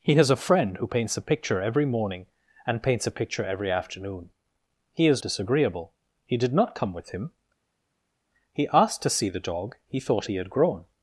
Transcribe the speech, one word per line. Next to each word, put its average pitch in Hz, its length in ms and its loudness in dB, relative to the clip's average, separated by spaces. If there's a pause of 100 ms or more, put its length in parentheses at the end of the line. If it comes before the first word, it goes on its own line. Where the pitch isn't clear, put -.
He 151 140 4
has 147 140 8
a 135 60 6
friend 151 420 2
who 120 100 -4
paints 113 280 -2
a 107 60 -4
picture 113 400 -2
every 120 240 0
morning 104 400 -4 (400)
and 117 180 -2
paints 123 220 0
a 113 60 -2
picture - 340 -6
every 95 260 -2
afternoon. 92 580 -6 (640)
He 165 140 2
is 147 160 2
disagreeable. 101 720 -2 (340)
He 127 100 0
did 123 160 0
not 208 220 2
come 101 200 -2
with 85 160 -12
him. 104 220 -8 (1200)
He - 200 -2
asked 165 300 4
to 143 60 0
see 107 200 0
the 90 100 -4
dog 90 380 -6 (100)
he 131 140 -6
thought 107 260 0
he 104 80 -2
had 92 140 -4
grown. 131 360 0 (180)